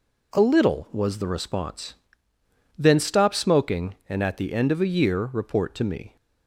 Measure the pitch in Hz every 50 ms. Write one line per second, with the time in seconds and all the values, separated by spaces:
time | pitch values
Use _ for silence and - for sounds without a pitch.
0 | _ _ _ _ _ _ - 190 214 240 285 330 - 113 78 69 - _ - 104
1 | 101 101 101 107 101 90 90 82 - - - 98 85 69 - - - - - _
2 | _ _ _ _ _ _ _ _ _ _ _ _ _ _ _ - 147 156 151 151
3 | - - - 202 202 208 - - - 190 170 147 135 - 101 85 87 95 98 _
4 | _ _ 98 98 98 95 92 - 98 - 85 113 123 139 156 165 190 190 180 180
5 | 147 98 90 90 110 131 131 113 107 _ - 110 92 - - - 120 104 82 -
6 | - - _ _ _ _ _ _ _